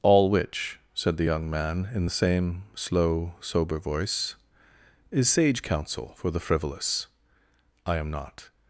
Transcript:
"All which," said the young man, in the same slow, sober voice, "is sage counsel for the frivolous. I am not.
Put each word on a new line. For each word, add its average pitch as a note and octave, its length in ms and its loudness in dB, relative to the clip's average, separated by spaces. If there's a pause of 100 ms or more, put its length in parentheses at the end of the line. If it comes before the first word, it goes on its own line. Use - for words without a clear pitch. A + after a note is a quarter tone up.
"All G2+ 260 8
which," - 500 -2 (140)
said E2+ 240 0
the E2 80 2
young D#2+ 260 0
man, D#2+ 440 -2
in F2+ 120 0
the E2+ 60 0
same F2+ 540 0 (120)
slow, E2+ 640 0
sober E2 400 -2
voice, D2+ 560 -4 (760)
"is C3 200 2
sage D3+ 320 2
counsel - 540 -6
for - 140 -2
the E2 100 -2
frivolous. - 680 -2 (800)
I E2+ 100 0
am D2+ 140 -2
not. - 400 -10 (200)